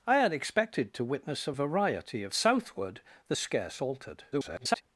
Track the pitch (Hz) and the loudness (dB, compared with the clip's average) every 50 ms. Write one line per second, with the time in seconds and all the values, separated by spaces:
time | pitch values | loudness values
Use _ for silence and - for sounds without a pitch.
0 | _ 233 254 277 254 202 160 139 - - - 226 220 226 - 151 123 101 - - | _ 4 4 6 6 4 2 0 -4 0 2 2 0 2 0 -2 -2 -2 -2 -4
1 | 120 120 139 131 - 160 143 - - 156 135 131 143 143 156 196 202 185 113 87 | -2 0 -2 -4 -2 -4 -6 -4 -4 -4 -2 -2 -2 0 2 2 2 2 0 -2
2 | - - - 110 98 98 - - - 220 254 247 233 - - - 98 95 90 - | -4 -6 -6 -6 -6 -2 -2 2 4 4 4 4 0 -4 -6 -6 -6 -4 -6 -12
3 | _ - - - _ _ 147 - - - - 120 92 87 - - 139 127 135 127 | _ -20 -20 -20 _ _ -4 -4 -2 -2 -2 -2 -2 -4 -6 -4 -4 -4 -4 -6
4 | - - 78 - - _ - 143 - - 120 117 123 - 233 - _ _ _ | -10 -14 -14 -16 -12 _ -4 -4 -4 -4 -10 -6 0 0 0 0 _ _ _